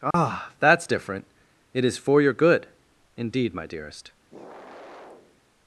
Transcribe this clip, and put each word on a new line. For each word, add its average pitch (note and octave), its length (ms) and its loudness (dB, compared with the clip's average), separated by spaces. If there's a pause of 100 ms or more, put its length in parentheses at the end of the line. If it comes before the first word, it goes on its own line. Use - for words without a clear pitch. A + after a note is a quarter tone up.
"Ah, C#3 560 -2
that's E3 280 4
different, G2 400 -6 (480)
it B2+ 100 0
is A#2+ 140 0
for D3 240 4
your C#3 100 4
good, D3+ 360 2 (500)
indeed, A#2+ 360 -4
my E2 120 -10
dearest! D2+ 460 -14 (1600)